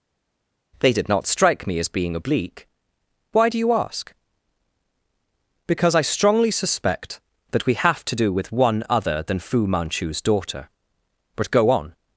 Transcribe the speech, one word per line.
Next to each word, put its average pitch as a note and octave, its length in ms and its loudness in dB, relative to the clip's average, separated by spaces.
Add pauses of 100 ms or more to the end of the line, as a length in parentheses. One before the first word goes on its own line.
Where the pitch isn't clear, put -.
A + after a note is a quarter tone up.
(800)
"They C3 120 4
did G#2 160 -2
not G2+ 180 0
strike - 400 0
me F2+ 120 -2
as E2 100 -4
being F2 260 -2
oblique. F#2 520 -4 (680)
Why A3+ 160 4
do A3+ 100 -2
you A3+ 140 0
ask?" - 400 -4 (1500)
"Because E3+ 280 2
I D#3+ 80 4
strongly A3 480 2
suspect - 720 -4 (320)
that A#2+ 140 0
we B2 80 2
have - 320 0
to B2 100 -4
do A2 180 2
with F#2 180 -4
one A2+ 380 2
other F2 340 0
than F#2 160 -2
Fu A2 280 -2
Manchu's E2+ 540 -4
daughter! F#2+ 480 -2 (680)
But - 140 -4
go A2+ 180 4
on." D#2 260 0 (220)